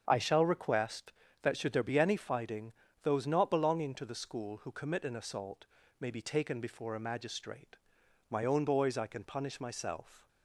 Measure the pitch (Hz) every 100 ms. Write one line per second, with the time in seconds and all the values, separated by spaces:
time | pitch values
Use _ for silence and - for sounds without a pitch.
0 | - 127 - 156 165 175 - 110 110 -
1 | - _ _ _ 151 - 156 131 117 139
2 | 170 208 - 127 113 107 113 _ _ _
3 | 151 143 131 165 196 165 156 165 147 127
4 | 117 117 - 123 104 107 131 - 143 175
5 | 139 117 - 113 98 - - _ _ _
6 | 127 117 - 156 147 127 117 - 113 110
7 | 113 120 113 - 107 104 - - _ _
8 | _ _ _ 110 120 147 147 139 135 123
9 | 110 117 - 139 139 - 120 - 104 80
10 | - - _ _